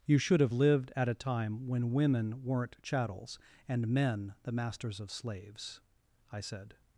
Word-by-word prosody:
"You 150 -2 +7
should 175 +6 +5
have 135 -5 +5
lived 135 +1 +4
at 125 -2 +1
a 120 - +1
time 115 -1 -3
when 120 -1 0
women 130 -4 +2
weren't 125 -1 -2
chattels 115 -9 -3 0.3
and 120 -3 -1
men 115 -7 +1
the 125 - -5
masters 115 -2 -4
of 100 -3 -10
slaves," 105 -1 -9 0.5
I 105 - -8
said. 105 0 -10
120 Hz, 165 wpm, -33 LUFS, 110-130 Hz, 0.5 s, You